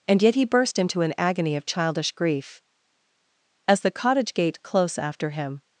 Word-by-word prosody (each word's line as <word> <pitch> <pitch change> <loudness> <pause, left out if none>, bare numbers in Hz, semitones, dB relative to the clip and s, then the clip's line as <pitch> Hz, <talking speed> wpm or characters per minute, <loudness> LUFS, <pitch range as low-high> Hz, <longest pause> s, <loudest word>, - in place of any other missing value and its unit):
And 195 0 +5
yet 225 +2 +6
he 270 -1 +3
burst 250 0 +2
into 180 -2 0
an 160 -2 0
agony 175 -4 0
of 145 0 -6
childish 160 -2 -1
grief, 155 -6 -3 1.1
as 200 0 +5
the 195 - +1
cottage 250 +4 0
gate 170 -4 -1
close 180 -4 0
after 150 +1 -4
him. 140 -2 -7
175 Hz, 175 wpm, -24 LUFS, 155-200 Hz, 1.1 s, yet